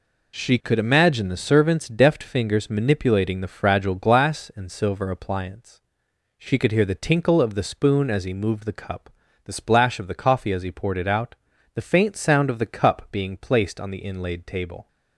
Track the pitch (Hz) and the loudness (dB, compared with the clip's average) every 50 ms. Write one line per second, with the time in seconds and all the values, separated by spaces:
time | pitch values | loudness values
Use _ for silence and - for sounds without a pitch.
0 | _ _ _ _ _ _ - - - - 127 117 _ - 123 110 107 113 135 151 | _ _ _ _ _ _ -14 -10 -2 0 0 0 _ 0 0 0 2 2 4 6
1 | 170 175 143 113 101 90 90 - - - 143 147 151 160 165 156 - - 113 107 | 6 4 4 0 -4 -4 -6 -8 0 4 4 4 6 4 0 -2 -4 -8 2 4
2 | 123 151 147 - - - - 131 117 107 104 107 - - 110 104 110 131 151 - | 4 4 4 0 -16 -6 -4 -4 -2 0 0 -2 -2 -2 -4 -2 2 2 0 2
3 | - 131 110 98 95 90 92 92 92 90 - - - 101 98 98 95 98 92 92 | 2 2 2 2 2 0 -4 -6 -8 -10 -8 0 2 2 2 2 0 -2 -4 0
4 | - 110 117 127 139 156 151 - - - - 104 95 90 - - 110 101 98 95 | 2 4 4 4 4 2 -2 -6 -12 -16 -14 -14 -14 -12 -6 -2 -2 -2 -2 -2
5 | 98 95 92 - - - 98 95 92 92 98 113 _ - _ _ _ _ _ _ | -4 -6 -6 -8 -6 -6 -6 -6 -6 -8 -12 -16 _ -20 _ _ _ _ _ _
6 | _ _ _ _ _ _ _ _ - - 135 120 - 117 107 110 104 95 95 - | _ _ _ _ _ _ _ _ -4 -2 0 0 2 2 2 2 0 0 -2 -6
7 | - - 160 170 - - 170 165 131 113 101 101 92 - - _ - 143 143 139 | 0 0 0 2 2 2 2 2 2 0 -2 -6 -6 -6 -6 _ 2 2 2 2
8 | 143 131 104 98 90 92 92 95 104 110 113 104 107 107 95 - - - 90 - | 0 0 -2 -4 -4 -6 -6 -4 -2 -2 -2 -2 -4 -8 -8 -8 -10 -10 -10 -12
9 | _ - _ _ _ _ _ _ _ - 98 - _ - 110 117 123 120 - - | _ -20 _ _ _ _ _ _ _ -14 -14 -12 _ 2 4 4 4 2 0 -6
10 | 98 90 92 - - 131 131 - - 107 95 90 90 92 85 - - 101 92 90 | -8 -8 -10 -2 2 2 2 2 0 -4 -4 -2 -4 -8 -8 -6 -6 -4 -4 -4
11 | 87 98 101 107 117 - - _ _ _ _ _ _ _ _ 120 - - - 175 | -2 -2 -2 -2 -2 -6 -14 _ _ _ _ _ _ _ _ -10 -4 2 2 2
12 | 202 214 - - - - 151 143 143 131 120 110 113 - - - - 117 - - | 2 2 -2 -4 2 2 4 4 4 0 -2 -4 -4 -6 -2 2 2 2 2 0
13 | - - - 101 95 92 98 - - - 135 117 101 92 - - 98 98 98 92 | -12 -8 -6 -6 -6 -6 -8 -12 -4 0 0 2 2 0 -6 -12 -10 -10 -10 -10
14 | - 101 95 92 90 87 87 87 87 - - 92 90 85 - - - _ _ _ | -10 -10 -8 -6 -6 -6 -6 -8 -10 -8 -8 -8 -6 -8 -10 -16 -18 _ _ _
15 | _ _ _ | _ _ _